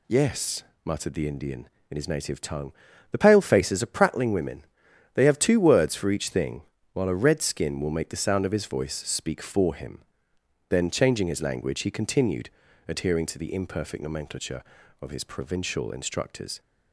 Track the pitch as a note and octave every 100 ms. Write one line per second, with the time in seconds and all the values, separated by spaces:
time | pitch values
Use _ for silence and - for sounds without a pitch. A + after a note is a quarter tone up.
0 | _ A#2 C#3+ - - - - _ - D#2
1 | D#2+ D2 D2+ C#2+ C#2+ B1+ C2 _ _ D2
2 | C#2+ D2+ - C#2 - D2+ C#2 _ - -
3 | _ - G#3 G#3 - G2+ - F#2+ A2+ -
4 | G2 - B2 G2 C#2 B1 - _ _ _
5 | _ - C#3 C#3+ - A3+ E3+ G#2+ D2+ -
6 | G2 G2+ - G2 C2+ B1 - _ _ F#2+
7 | F#2 F2+ C3+ D3+ - - D#2 C#2 D2 D#2+
8 | D#2+ - - G2 F#2+ G#2 - C2+ C2+ -
9 | - - D#2+ D#2 - G2 F2+ D2 B1 -
10 | _ _ _ _ _ _ _ F2+ F2 -
11 | C3 A#2 F2 D2+ D2 B1+ C2 - G#2 -
12 | A2 - A#2+ C2 - _ _ _ - D#2+
13 | F#2+ E2+ D#2+ - E2 F#2+ F2+ E2+ D2 -
14 | D2+ D#2 D2 C2 - B1+ - - - _
15 | C2+ C#2 - - C#2+ F2+ F2+ - A1+ A#1+
16 | - - - - G1+ - _ _ _